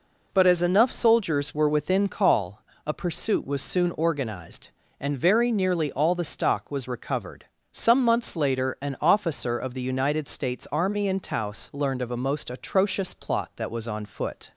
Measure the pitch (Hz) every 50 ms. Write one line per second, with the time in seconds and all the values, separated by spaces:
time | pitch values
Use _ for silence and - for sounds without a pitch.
0 | _ _ _ _ _ _ _ 196 180 185 180 160 175 175 185 196 233 247 - -
1 | - 226 226 233 - - 151 143 143 - - 147 151 147 151 151 - - 185 196
2 | 202 190 - - 202 170 135 107 92 92 107 _ _ _ _ _ _ 156 151 -
3 | - 175 - - - - 208 151 - - 143 135 - - - 180 180 180 - -
4 | 160 165 156 143 127 113 104 90 82 90 101 - - - _ _ _ _ _ _
5 | 139 143 147 127 131 175 208 233 240 247 233 202 185 185 180 170 156 - - -
6 | 151 165 180 170 165 - - - 170 143 113 101 _ - 143 139 120 127 123 -
7 | - - 143 120 95 87 71 - - _ _ _ _ _ _ - - 226 240 269
8 | 247 233 233 240 233 - - 170 151 139 131 127 131 131 - _ 143 143 135 -
9 | - 160 196 214 - 170 147 - - 123 120 120 - 131 123 131 123 127 127 131
10 | 131 143 151 156 147 - - - - 127 127 - - - - 156 180 196 208 208
11 | 202 196 190 190 - - 160 123 107 104 104 - - - - 143 143 135 135 123
12 | 127 113 123 120 127 135 147 147 - - 123 - - - - 196 196 202 - -
13 | 185 - - _ - - 131 107 90 - _ - 113 92 104 117 107 117 107 107
14 | 104 - - - 127 92 - _ - - _